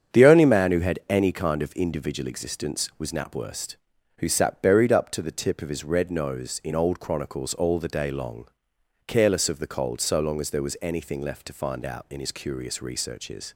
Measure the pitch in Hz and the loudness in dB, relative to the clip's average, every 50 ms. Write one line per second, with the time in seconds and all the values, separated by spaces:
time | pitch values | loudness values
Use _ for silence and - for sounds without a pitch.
0 | _ _ - 113 127 143 160 170 160 139 117 98 92 90 87 85 87 92 82 - | _ _ 8 10 12 12 12 10 8 8 6 4 4 4 2 2 2 0 -2 -2
1 | _ - 101 98 98 92 87 - 92 80 76 73 73 71 - - 90 87 78 78 | _ 0 2 2 2 2 0 0 -2 -2 0 -2 -4 -6 -2 -2 -2 -2 -2 -4
2 | 67 73 69 71 67 64 64 - - 62 - - - 73 - - - - _ _ | -6 -6 -6 -6 -8 -8 -8 -10 -10 -10 -10 -8 -8 -8 -6 -6 -8 -8 _ _
3 | 80 73 - 78 - - - 64 57 50 - - - - - _ _ _ _ _ | -10 -6 -6 -6 -8 -6 -8 -8 -8 -8 -10 -12 -12 -12 -14 _ _ _ _ _
4 | _ _ _ _ - 85 - - 92 - - _ - 95 95 107 120 117 120 87 | _ _ _ _ -4 -2 2 2 2 0 0 _ 4 4 6 6 6 6 4 2
5 | - - - - 85 78 - - - 98 90 - 85 71 73 69 73 73 82 87 | 2 0 -8 -8 -8 -8 -8 -4 -4 -4 -4 -4 -6 -8 -8 -8 -4 -2 -2 -2
6 | 90 85 87 80 73 69 65 64 64 60 - - - - 76 82 82 87 90 - | -2 -2 -4 -4 -4 -4 -6 -8 -8 -10 -10 -10 -8 -4 -2 0 0 0 0 -2
7 | - - 85 76 69 - - 71 65 65 - - 87 85 85 85 80 80 - 78 | -4 -6 -4 -4 -6 -8 -8 -8 -8 -8 -4 -2 0 0 0 -2 -2 -4 -4 -4
8 | 73 71 67 67 65 60 57 57 57 _ _ _ _ _ _ _ _ _ _ _ | -4 -4 -4 -6 -8 -8 -10 -14 -18 _ _ _ _ _ _ _ _ _ _ _
9 | _ - - 117 107 104 95 85 - - 78 67 76 - - - 65 62 58 - | _ -2 2 4 4 4 4 2 0 -2 -4 -6 -8 -8 -4 -4 -4 -4 -4 -4
10 | - - 90 78 76 78 76 76 71 - - 73 69 71 - - 90 85 82 82 | -4 -2 0 0 0 -2 -2 -4 -6 -4 -4 -4 -4 -4 -6 -6 -6 -4 -4 -6
11 | - - 76 69 71 71 65 - _ - - - 76 69 65 64 60 67 62 60 | -6 -6 -8 -6 -6 -8 -10 -10 _ -18 -10 -8 -6 -6 -6 -6 -8 -10 -10 -10
12 | - _ 71 69 67 - - - - 73 67 64 62 62 - - 65 64 64 - | -12 _ -12 -10 -10 -10 -10 -8 -8 -8 -8 -8 -8 -8 -10 -8 -8 -8 -8 -8
13 | - - 62 - - - 53 50 - - _ | -8 -8 -10 -12 -12 -14 -14 -14 -14 -16 _